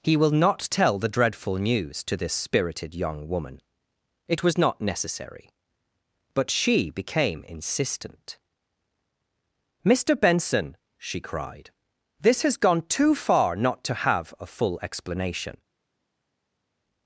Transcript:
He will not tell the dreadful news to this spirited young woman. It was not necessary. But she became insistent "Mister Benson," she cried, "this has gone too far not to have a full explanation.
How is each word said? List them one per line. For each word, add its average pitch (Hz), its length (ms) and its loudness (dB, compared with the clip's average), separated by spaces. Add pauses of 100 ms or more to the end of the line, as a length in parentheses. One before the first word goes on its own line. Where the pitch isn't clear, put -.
He 156 140 4
will 151 140 4
not 160 400 2
tell 143 260 2
the 110 120 -2
dreadful 107 480 0
news 98 480 -2
to 101 120 -2
this 85 160 -4
spirited 85 640 -2
young 78 320 -4
woman. 73 340 -6 (640)
It 165 160 0
was 170 140 2
not 160 240 0
necessary. - 680 -6 (840)
But - 160 0
she 165 400 2
became 98 580 -4
insistent - 920 -8 (1400)
"Mister 254 320 4
Benson," 170 600 2 (220)
she - 220 -8
cried, 71 500 -10 (500)
"this 240 220 4
has 294 160 0
gone 175 300 4
too 302 260 4
far 131 420 2
not 120 280 -2
to 135 100 -2
have 98 460 0
a 101 80 -10
full 92 340 -2
explanation. 90 760 -6 (1500)